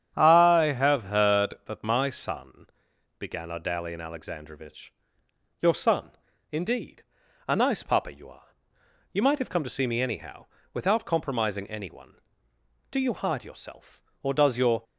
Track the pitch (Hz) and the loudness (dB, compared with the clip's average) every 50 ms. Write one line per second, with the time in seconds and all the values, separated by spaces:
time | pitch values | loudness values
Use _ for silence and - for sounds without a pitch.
0 | _ _ _ - 151 160 165 170 175 175 170 170 160 151 139 120 135 143 147 123 | _ _ _ 4 6 8 8 8 8 6 6 4 4 2 0 2 2 2 2 2
1 | 104 95 104 104 104 104 104 101 101 101 - - _ - 110 - - 110 113 127 | 0 0 2 4 4 6 4 4 2 0 -4 -14 _ -12 -10 -6 -2 0 0 0
2 | 135 139 - - - - 80 67 65 65 - 78 85 _ _ _ _ _ _ _ | 0 -2 -6 -8 -6 -6 -8 -8 -10 -18 -20 -20 -20 _ _ _ _ _ _ _
3 | _ _ _ _ 101 90 - 85 82 82 85 82 82 90 87 87 85 85 85 85 | _ _ _ _ -10 -8 -8 -8 -6 -6 -8 -6 -4 -4 -4 -2 -4 -6 -8 -8
4 | 82 82 82 82 - 95 85 78 78 78 78 73 78 76 _ - - - _ _ | -8 -10 -10 -10 -10 -10 -10 -10 -10 -14 -14 -14 -16 -16 _ -20 -20 -20 _ _
5 | _ _ _ _ _ _ _ _ _ _ _ _ - 170 151 - - 226 196 110 | _ _ _ _ _ _ _ _ _ _ _ _ 0 0 0 2 0 0 0 0
6 | - - _ _ _ _ _ _ _ _ - 156 175 170 240 240 - - _ - | -4 -12 _ _ _ _ _ _ _ _ -6 -6 -2 -2 -4 -4 -6 -12 _ -20
7 | _ _ _ _ _ _ _ _ _ - 139 185 240 277 220 - - - 123 107 | _ _ _ _ _ _ _ _ _ -4 0 0 0 0 -2 -4 -2 0 0 0
8 | - - 71 71 71 65 65 65 _ _ _ _ _ _ _ _ _ _ _ _ | 0 -4 -16 -14 -18 -18 -18 -20 _ _ _ _ _ _ _ _ _ _ _ _
9 | _ _ _ 180 226 277 294 - 262 - - 175 143 123 - - 135 123 117 117 | _ _ _ 0 2 2 2 0 -4 -2 -2 -4 -2 -2 -2 -2 -2 -2 0 -2
10 | 127 127 107 - - 73 - - - _ _ _ _ _ _ 123 - 185 208 226 | -2 -4 -4 -8 -10 -16 -16 -18 -20 _ _ _ _ _ _ -4 0 0 0 0
11 | - - 170 160 - - 127 120 110 107 95 101 98 104 107 107 101 87 69 69 | 0 -2 -2 -2 -2 -2 -2 0 0 0 -2 -4 -8 -8 -10 -10 -10 -12 -14 -18
12 | 65 65 - _ _ _ _ _ _ _ _ _ _ _ _ _ _ _ - 269 | -20 -20 -20 _ _ _ _ _ _ _ _ _ _ _ _ _ _ _ -4 -2
13 | 262 262 202 - - 185 151 120 - 78 65 - - - - - _ - - _ | 0 0 -2 -2 -2 -2 -2 -2 -6 -12 -14 -14 -14 -14 -16 -18 _ -20 -20 _
14 | _ _ _ _ - 135 139 139 147 139 117 120 127 120 117 113 _ _ _ | _ _ _ _ -4 -2 4 4 4 4 4 4 4 4 2 2 _ _ _